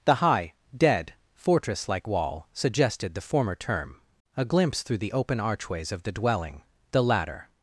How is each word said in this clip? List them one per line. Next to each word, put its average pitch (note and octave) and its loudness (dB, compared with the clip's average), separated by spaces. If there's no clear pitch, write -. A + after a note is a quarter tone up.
The C#3+ 6
high, A#2+ 2
dead, B2 4
fortress - 0
like F#2+ -4
wall, D#2 -2
suggested A2+ -2
the G2 -4
former A#2 0
term; D2+ -6
a C3 -2
glimpse E3+ 0
through A2+ -2
the G#2 -4
open B2+ -2
archways G2 -4
of F#2 -8
the G2+ -4
dwelling, F2+ -2
the C3 4
latter. G#2 0